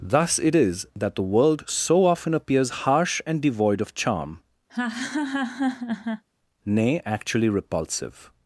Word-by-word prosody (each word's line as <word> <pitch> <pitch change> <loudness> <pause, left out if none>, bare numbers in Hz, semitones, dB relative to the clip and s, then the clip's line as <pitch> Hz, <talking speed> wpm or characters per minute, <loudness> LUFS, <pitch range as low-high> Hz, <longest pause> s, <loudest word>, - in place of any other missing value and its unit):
Thus 150 - +3
it 160 +1 +2
is 95 - +2
that 105 -1 -4
the - - -2
world 115 +11 +3
so 180 +4 +4
often 170 -2 +2
appears 135 -4 0
harsh 155 +6 +2
and 160 0 -1
devoid 105 -9 +1
of - - -6
charm, 80 +4 -3 2.2
nay, 110 +10 +1
actually 110 +1 0
repulsive. 100 -2 -5
125 Hz, 120 wpm, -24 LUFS, 105-160 Hz, 2.2 s, so